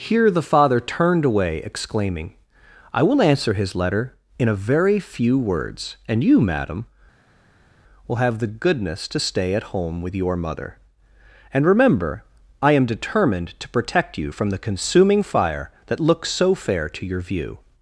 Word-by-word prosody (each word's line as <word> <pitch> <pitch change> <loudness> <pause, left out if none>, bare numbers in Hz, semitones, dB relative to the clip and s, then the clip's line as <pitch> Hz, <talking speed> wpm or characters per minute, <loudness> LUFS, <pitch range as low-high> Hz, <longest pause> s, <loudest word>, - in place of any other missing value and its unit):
Here 225 -1 +4
the 170 -3 +1
father 145 -5 +4
turned 170 +6 +1
away, 95 - 0
exclaiming: 95 -7 -5 0.6
"I - - +1
will 280 0 +4
answer 140 -7 +3
his 100 -2 -4
letter 100 +8 -2 0.2
in 125 - +1
a 110 - +2
very 160 - +2
few 125 -5 -1
words, 95 -11 -4
and - - 0
you, - - +6
madam, - - -3 1.2
will 120 - -3
have 120 -2 0
the 120 -3 -3
goodness 110 - -2
to - - -3
stay 90 0 -1
at 105 0 -4
home 85 -2 -5
with 90 +2 -8
your 90 -1 -2
mother; 80 -4 -8 0.7
and 135 +4 +2
remember, 250 +8 +4 0.4
I 145 - +6
am 135 -4 +4
determined 105 - -1
to - - -11
protect - - -1
you 75 -2 -5
from 105 +6 -3
the 95 - -3
consuming 180 - +3
fire 80 - -2 0.2
that - - -3
looks 165 +1 +1
so 185 +1 +3
fair 80 - -3
to 90 - -10
your 90 -1 -5
view." 90 - -7
115 Hz, 165 wpm, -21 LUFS, -, 1.2 s, you